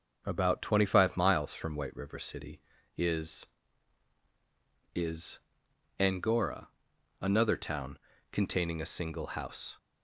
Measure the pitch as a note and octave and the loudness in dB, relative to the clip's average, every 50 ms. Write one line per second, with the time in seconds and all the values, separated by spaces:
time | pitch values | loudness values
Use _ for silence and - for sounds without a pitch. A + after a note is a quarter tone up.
0 | _ _ _ _ _ G2+ F#2 E2+ F#2 F2+ - - - - A2 G#2 G#2+ - - G#2 | _ _ _ _ _ -6 -2 0 2 2 0 0 0 2 4 4 4 6 6 6
1 | F#2+ F2+ - F#2 F2+ F#2+ F#2+ D#2 D2 - - - - D#2+ D2+ C#2+ C#2+ C2+ - C2 | 6 6 2 2 4 4 4 4 2 -2 -6 -6 -6 -4 -4 -4 -4 -4 -6 -8
2 | C#2 C#2+ - - - - - C#2 - - - - _ _ _ _ _ _ _ - | -10 -8 -8 -6 -6 -6 -6 -6 -10 -10 -14 -16 _ _ _ _ _ _ _ 0
3 | F2 F2 E2 D#2+ D#2 D#2 - - - _ _ _ _ _ _ _ _ _ _ _ | 0 2 2 0 0 0 -2 -2 -4 _ _ _ _ _ _ _ _ _ _ _
4 | _ _ _ _ _ _ _ _ _ _ _ _ _ _ _ _ _ _ _ - | _ _ _ _ _ _ _ _ _ _ _ _ _ _ _ _ _ _ _ -2
5 | E2+ E2 E2 D#2+ - - - - _ _ _ _ _ _ _ _ _ _ _ - | -2 -2 -4 -4 -6 -8 -8 -10 _ _ _ _ _ _ _ _ _ _ _ 2
6 | G2 F#2+ F#2+ F#2 - A2 A2+ A#2 G2 D2 - - - - _ _ _ _ _ _ | 2 2 2 0 0 0 2 2 0 0 -2 -8 -12 -16 _ _ _ _ _ _
7 | _ _ _ _ - F#2+ G2 A2 A#2 A2 F2+ - - - D#2+ D2 C2+ C2+ D2 - | _ _ _ _ 0 2 4 4 4 4 2 0 0 -4 -4 -4 -4 -6 -10 -14
8 | _ _ _ _ _ _ - G#2 G2+ - - F#2 F2 E2 E2 D#2+ D#2 - - - | _ _ _ _ _ _ -2 -2 0 2 2 0 0 0 -2 -2 -2 -2 -2 -2
9 | E2+ E2 D2+ D#2+ D2+ - - - C#2 - - - - - - _ _ _ _ _ | -2 -4 -4 -6 -6 -6 -6 -6 -6 -6 -8 -8 -8 -8 -10 _ _ _ _ _